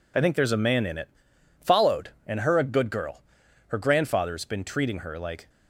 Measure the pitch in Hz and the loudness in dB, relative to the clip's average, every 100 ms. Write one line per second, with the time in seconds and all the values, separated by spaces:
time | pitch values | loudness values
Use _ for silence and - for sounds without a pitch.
0 | _ - 170 156 131 110 113 127 98 80 | _ 0 0 2 2 2 2 2 0 -6
1 | - _ _ _ _ _ - 190 190 80 | -10 _ _ _ _ _ 2 4 4 0
2 | - _ - 107 123 170 135 127 117 110 | -6 _ -8 -2 2 2 2 0 0 -4
3 | 76 - _ _ _ _ _ 110 135 147 | -8 -12 _ _ _ _ _ -4 2 2
4 | 156 101 87 82 - 101 92 143 135 95 | 2 0 0 -4 -6 -6 -4 -2 -2 -4
5 | 80 80 85 82 - _ | -8 -8 -8 -10 -14 _